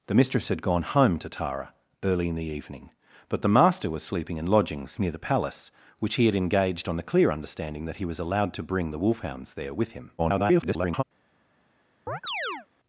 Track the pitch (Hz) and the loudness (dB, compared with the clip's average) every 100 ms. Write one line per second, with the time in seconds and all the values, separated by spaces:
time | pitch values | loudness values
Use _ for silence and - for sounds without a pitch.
0 | - 107 131 117 - 90 95 87 82 143 | 4 4 6 2 0 -2 2 0 2 4
1 | 127 82 87 - 76 67 - _ _ _ | 4 4 -4 -6 -4 -4 -8 _ _ _
2 | 98 90 87 82 80 76 - 69 - _ | 0 0 0 -2 -4 -6 -10 -14 -16 _
3 | _ - _ 107 104 110 175 175 90 80 | _ -20 _ 0 4 6 6 4 -4 -4
4 | - 92 80 82 85 104 85 73 69 - | -4 -6 -4 -4 4 4 4 -4 -8 -4
5 | 92 78 - 135 71 - - _ - _ | -4 -4 -2 -2 -2 -8 -20 _ -20 _
6 | 107 - 113 98 92 101 95 87 - 85 | -4 2 4 4 2 2 2 -2 -4 -4
7 | - 180 143 76 73 - 80 76 80 - | 0 2 4 2 -6 -8 -8 -6 -8 -6
8 | 90 82 85 98 101 - 80 92 82 76 | -6 -4 -2 0 0 -4 -4 -2 -2 0
9 | 101 117 80 65 65 - 69 76 113 69 | 0 0 -4 -10 -12 -10 -8 -4 -4 -6
10 | 64 - 82 98 101 170 - 82 90 82 | -16 -2 0 2 4 2 2 -2 -2 -2
11 | 135 _ _ _ _ _ _ _ _ _ | -6 _ _ _ _ _ _ _ _ _
12 | - 679 - 880 539 381 349 _ | -10 -10 -8 -8 -8 -10 -14 _